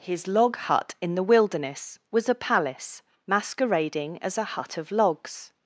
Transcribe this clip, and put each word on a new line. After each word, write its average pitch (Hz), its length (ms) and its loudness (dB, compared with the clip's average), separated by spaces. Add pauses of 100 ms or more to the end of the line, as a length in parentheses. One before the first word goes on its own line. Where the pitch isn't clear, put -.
His 180 240 -6
log 226 280 4
hut - 440 0
in 175 140 -2
the 180 80 0
wilderness 185 760 2 (100)
was 226 180 0
a 247 60 2
palace 185 680 -2 (240)
masquerading 170 880 0
as - 180 -6
a 220 80 -2
hut - 320 -8
of 160 160 -8
logs. 202 640 0 (120)